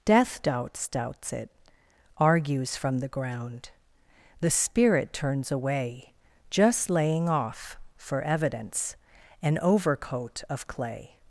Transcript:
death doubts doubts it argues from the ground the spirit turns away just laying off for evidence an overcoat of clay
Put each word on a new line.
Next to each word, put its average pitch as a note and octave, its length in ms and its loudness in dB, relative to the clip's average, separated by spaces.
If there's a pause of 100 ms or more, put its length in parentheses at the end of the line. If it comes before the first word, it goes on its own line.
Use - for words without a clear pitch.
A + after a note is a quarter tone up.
death A#3 380 4
doubts B2+ 460 -4
doubts - 440 -6
it A#2 200 -8 (640)
argues D3 580 2
from C3 260 -2
the C#3 60 -6
ground B2 640 -8 (680)
the E3+ 100 2
spirit G#3+ 640 2
turns C#3 380 -2
away C3 580 -4 (400)
just A3 400 4
laying E3 400 2
off C3 480 -4 (200)
for C#3 260 -4
evidence D3 720 -4 (480)
an D#3 180 2
overcoat D#3 880 0
of C#3 160 -6
clay A2+ 460 -8 (200)